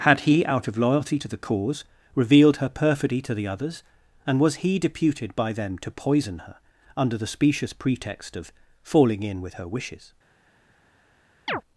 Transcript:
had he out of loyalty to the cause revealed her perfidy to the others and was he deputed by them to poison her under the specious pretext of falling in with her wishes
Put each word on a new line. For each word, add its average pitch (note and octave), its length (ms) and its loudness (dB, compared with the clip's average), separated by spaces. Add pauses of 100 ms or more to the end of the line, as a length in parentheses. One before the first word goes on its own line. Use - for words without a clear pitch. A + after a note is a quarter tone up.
had C#3+ 200 4
he D3+ 260 4
out C3+ 200 -2
of A2 120 -4
loyalty C#3+ 400 0
to B2 80 -10
the G#2+ 100 -8
cause A2+ 480 -4 (300)
revealed C#3+ 420 8
her C3+ 120 -4
perfidy C#3 520 0
to B2+ 140 -6
the G#2 120 -4
others B2+ 360 -8 (420)
and C3 140 0
was D3+ 260 0
he F#3+ 140 0
deputed D#3 560 -2
by A2 180 -2
them G2+ 240 -6
to - 140 -12
poison B2 480 -2
her - 160 -20 (420)
under A#2+ 220 -2
the G#2+ 80 -4
specious C#3+ 440 0
pretext - 640 -8
of F2 160 -14 (300)
falling A#2 400 4
in G2+ 200 -6
with F2+ 120 -10
her F2+ 140 -12
wishes - 460 -12 (1600)